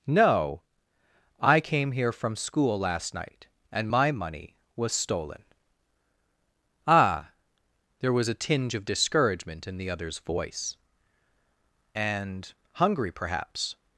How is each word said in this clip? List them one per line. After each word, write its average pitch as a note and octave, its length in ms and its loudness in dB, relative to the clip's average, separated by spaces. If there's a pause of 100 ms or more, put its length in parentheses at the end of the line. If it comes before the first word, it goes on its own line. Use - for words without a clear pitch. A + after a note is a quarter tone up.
"No. C#3 560 4 (760)
I D3 220 6
came C#3 300 -2
here B2 200 0
from A2 240 -4
school A#2 440 0
last F2+ 340 -2
night - 340 -12 (240)
and A2 200 -4
my C3+ 240 4
money D#2+ 420 -8 (220)
was A#2 160 -2
stolen." E2 500 -4 (1400)
"Ah," G#2 460 4 (680)
there B2+ 140 2
was A#2+ 160 4
a A#2 100 -2
tinge C3 360 0
of G#2 100 -6
discouragement F#2+ 840 0
in F#2+ 100 -8
the F#2 120 -6
other's E2 300 -6
voice. - 580 -6 (1160)
"And G2+ 600 -4 (220)
hungry, E3 360 0
perhaps?" - 640 -6 (240)